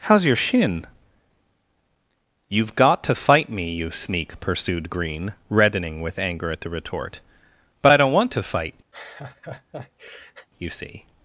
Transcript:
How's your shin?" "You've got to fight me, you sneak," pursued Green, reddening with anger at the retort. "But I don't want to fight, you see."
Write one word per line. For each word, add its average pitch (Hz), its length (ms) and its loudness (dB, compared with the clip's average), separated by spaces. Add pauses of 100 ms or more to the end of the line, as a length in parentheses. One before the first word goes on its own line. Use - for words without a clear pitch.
How's 208 200 6
your 131 100 6
shin?" 117 520 0 (1600)
"You've 110 240 -2
got 139 300 4
to - 100 0
fight 147 380 4
me, 90 180 -4
you 85 220 -4
sneak," - 480 -6
pursued 85 520 -4
Green, 85 440 -6 (160)
reddening 101 500 2
with 82 180 -6
anger 85 340 -4
at 80 100 -8
the - 80 -8
retort. 80 500 -8 (640)
"But 143 100 8
I 147 80 8
don't 139 160 4
want 233 200 2
to 101 100 -2
fight, 82 320 -6 (1800)
you 85 100 -8
see." - 360 -12 (180)